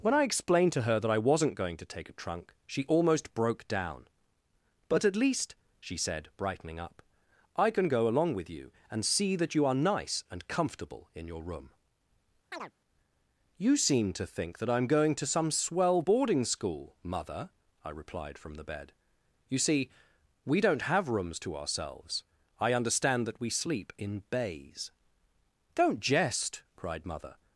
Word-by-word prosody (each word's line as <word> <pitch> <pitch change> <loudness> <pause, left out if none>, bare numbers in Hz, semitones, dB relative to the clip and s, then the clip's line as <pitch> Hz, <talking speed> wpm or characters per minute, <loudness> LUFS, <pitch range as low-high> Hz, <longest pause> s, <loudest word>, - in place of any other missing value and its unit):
When 220 +6 +3
I 300 - +6
explained 180 - +4
to 140 - 0
her 115 -2 +2
that 115 0 0
I 110 - +3
wasn't 145 +5 +4
going 90 -5 -5
to - - -14
take - - -12
a - - -20
trunk 85 0 -9
she 135 - -4
almost 160 -1 +3
broke 115 0 -1
down. 85 - -5 0.8
"But 160 +6 +3
at 200 -1 +4
least," 260 +3 +1 0.3
she - - -9
said, - - -3
brightening 80 0 -6
up, 85 - -13 0.5
"I 210 - +5
can 195 -5 +2
go 115 -7 +3
along 155 +8 +2
with 90 - -7
you 65 -2 -13 0.2
and 110 -1 -4
see 195 - +3
that 170 -3 -1
you 150 -2 +4
are 135 +1 +2
nice - - -1
and - - -12
comfortable - - -5
in 80 +2 -12
your 80 -1 -11
room." 85 -1 -11 1.9
"You 260 +10 +4
seem 120 - +3
to - - -5
think 85 +1 -8
that 110 +2 -2
I 120 - +3
am 125 0 0
going 155 0 +4
to 150 - -4
some 160 +2 +1
swell 180 +3 +3
boarding 195 - +3
school, - - -3
mother," - - -7 0.3
I - - -9
replied - - -11
from 75 -2 -15
the 75 -1 -15
bed. - - -10 0.6
"You 130 - -1
see, 140 -1 +3 0.6
we 155 +9 +2
don't 210 -8 +2
have 195 +2 +3
rooms 90 -8 -2
to - - -8
ourselves. 75 +1 -4 0.3
I 125 - +2
understand 120 +1 +2
that 115 - -8
we 120 - -3
sleep - - -2
in 105 -1 -7
bays." 85 - -5 0.8
"Don't 345 0 +3
jest," - - +1 0.2
cried - - -8
mother. - - -11
130 Hz, 170 wpm, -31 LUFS, 105-170 Hz, 1.9 s, I